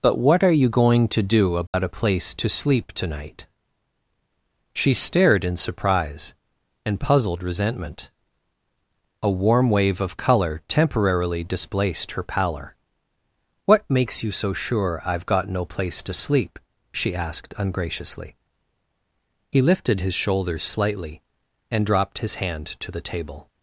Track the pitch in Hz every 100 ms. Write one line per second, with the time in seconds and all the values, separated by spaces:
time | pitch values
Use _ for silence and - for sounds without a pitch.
0 | 123 - 123 175 190 160 127 120 120 120
1 | 113 - 98 110 95 87 87 92 90 -
2 | 110 92 - - - - 147 127 - -
3 | 90 76 76 - - _ _ _ _ _
4 | _ _ _ _ _ _ _ - 143 127
5 | - 180 185 101 90 87 - - 101 92
6 | 78 73 - _ _ _ _ _ 110 101
7 | - 143 107 85 90 90 104 110 87 -
8 | - _ _ _ _ _ _ _ _ _
9 | _ _ 107 92 101 120 127 101 98 90
10 | 95 - - 120 85 78 - - 160 120
11 | 98 90 87 85 85 92 - 98 101 82
12 | - - - - 92 73 69 _ _ _
13 | _ _ _ _ _ _ - 208 - 131
14 | 120 - 110 - 101 92 - 113 95 82
15 | 92 87 - 95 95 92 87 - 92 -
16 | - 92 - 143 - - _ _ _ -
17 | 107 87 85 - - - 95 92 85 -
18 | - - - _ _ _ _ _ _ _
19 | _ _ _ _ _ 135 131 185 - 98
20 | 92 - - 98 90 80 - - 104 104
21 | 80 78 _ _ _ _ _ 110 104 98
22 | 98 - 110 - 92 78 76 - - 87
23 | - 87 76 73 - _